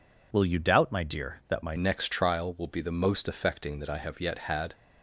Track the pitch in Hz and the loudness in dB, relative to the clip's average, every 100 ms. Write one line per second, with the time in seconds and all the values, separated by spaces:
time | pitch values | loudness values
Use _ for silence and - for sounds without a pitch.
0 | _ _ _ 104 95 87 82 104 165 95 | _ _ _ 2 4 4 6 6 6 -2
1 | 80 78 64 - _ - 82 80 95 - | -2 -4 -6 -10 _ -4 -2 0 0 0
2 | - - 90 85 87 87 82 87 82 85 | -4 2 2 2 -2 -6 -6 -4 -4 2
3 | 95 98 - - - - 73 73 76 73 | 2 2 -4 -2 -2 -2 -8 -6 -6 -6
4 | 80 - 85 - - 78 80 - _ _ | -6 -4 -4 -4 -4 -4 -4 -10 _ _